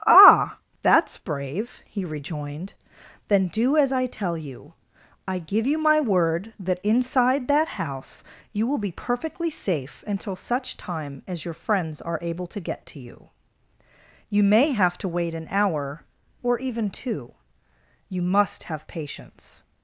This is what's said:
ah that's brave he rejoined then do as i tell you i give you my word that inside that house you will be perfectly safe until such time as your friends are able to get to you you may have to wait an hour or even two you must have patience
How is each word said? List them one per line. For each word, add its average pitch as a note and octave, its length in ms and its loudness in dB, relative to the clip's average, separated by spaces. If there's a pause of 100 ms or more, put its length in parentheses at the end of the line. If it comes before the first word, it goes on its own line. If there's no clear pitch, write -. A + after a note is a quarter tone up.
ah G#3 500 8 (240)
that's B3 380 4
brave C#3+ 680 -6
he G3 160 -4
rejoined D3+ 720 -6 (540)
then F#3+ 220 4
do B3+ 280 2
as C#4 140 4
i B3+ 160 0
tell F#3+ 280 -2
you C#3+ 380 -10 (540)
i F#3+ 100 -2
give G3 300 -2
you D4 100 0
my D#4 240 4
word F#3 580 0
that F3+ 240 -2
inside B3 680 2
that D4+ 280 0
house C#3 480 -6 (300)
you G#3+ 120 0
will C#4 120 0
be G3+ 140 -2
perfectly D#4+ 580 -2
safe D3 560 -4
until G3+ 300 -4
such - 420 -4
time D3+ 500 -6
as F3 160 -6
your E3+ 80 -6
friends E3+ 480 -2
are E3+ 220 -4
able E3+ 240 -4
to F#3+ 160 -8
get - 240 -6
to - 140 -14
you - 280 -14 (1000)
you G3+ 120 4
may A3 300 6
have F#3+ 280 2
to F#3+ 80 -4
wait E3+ 260 -2
an D#3+ 160 -8
hour D#3+ 520 -2 (400)
or A#3+ 160 2
even A#3 300 -2
two E3 460 -6 (720)
you F3+ 140 -4
must G3 420 0
have D3+ 240 -8
patience - 720 -10 (240)